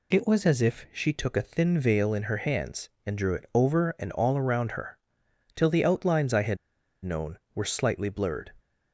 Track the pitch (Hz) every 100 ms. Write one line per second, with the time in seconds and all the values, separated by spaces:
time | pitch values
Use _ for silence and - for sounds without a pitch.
0 | _ 185 - 214 175 127 113 - - -
1 | 156 147 123 - - - 170 170 127 104
2 | 104 107 104 110 151 120 65 - - _
3 | - 101 95 87 - 117 131 160 170 -
4 | 101 - 120 139 131 120 117 - - -
5 | _ _ _ _ _ - 160 165 160 180
6 | 185 160 139 110 104 98 _ _ _ _
7 | 92 80 78 - _ - 104 - 120 -
8 | 101 98 95 76 - - _ _ _